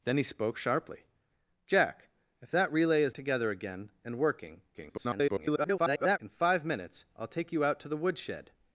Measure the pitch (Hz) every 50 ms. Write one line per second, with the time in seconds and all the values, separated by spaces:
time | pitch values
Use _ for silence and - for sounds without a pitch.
0 | _ 120 131 143 131 - - - 107 110 117 - - 120 123 131 - - - -
1 | _ _ _ _ _ _ _ _ _ _ _ _ _ - 190 190 151 85 - -
2 | - _ _ _ _ _ _ _ 127 - - 175 190 151 143 156 165 160 160 151
3 | 147 135 - - 135 143 135 123 117 110 101 90 104 98 92 92 104 104 _ _
4 | _ 120 120 117 147 151 135 - 90 80 80 90 _ _ _ - 78 73 _ -
5 | - 120 120 101 143 143 101 95 - 151 147 143 - 180 196 180 165 170 143 -
6 | 170 180 202 175 - 202 - - 175 175 185 175 147 165 147 101 87 85 - -
7 | - _ _ - 110 - - 165 170 - 170 156 147 143 147 - - 143 151 151
8 | 165 185 180 - - - 95 76 - - _ _ _ _